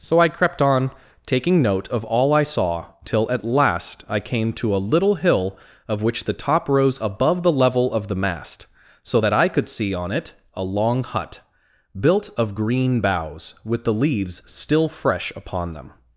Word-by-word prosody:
"So 165 - +2
I 170 -1 +7
crept 175 -1 +1
on 135 -1 +3 0.4
taking 160 +7 +3
note 100 -6 +1
of 120 -3 -2
all 120 +6 +2
I 150 - +6
saw, 90 - -1
till 110 +1 0
at 125 -3 -2
last 140 +5 +1
I - - 0
came 115 -2 -2
to 110 -3 -1
a 95 - 0
little 165 - +3
hill 95 - +1 0.3
of 105 -1 -3
which 115 +2 0
the - - -2
top 165 +3 0
rose 135 -1 +3
above 110 - 0
the 175 - +5
level 130 -3 +2
of 105 -2 -2
the 100 - -3
mast, 95 -4 -4 0.4
so - - +2
that - - +2
I - - +5
could - - -1
see 100 -3 -1
on 90 -1 -4
it - - -4 0.2
a 95 - -5
long 110 +7 0
hut - - -6 0.6
built 185 - +3
of 110 -4 -1
green 125 +3 +1
boughs 80 -6 -2
with 115 +1 -4
the 115 - +2
leaves 105 - -1
still 155 +1 +1
fresh 160 - -2
upon 85 -2 -6
them. 75 -4 -15
115 Hz, 190 wpm, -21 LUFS, 100-145 Hz, 0.6 s, I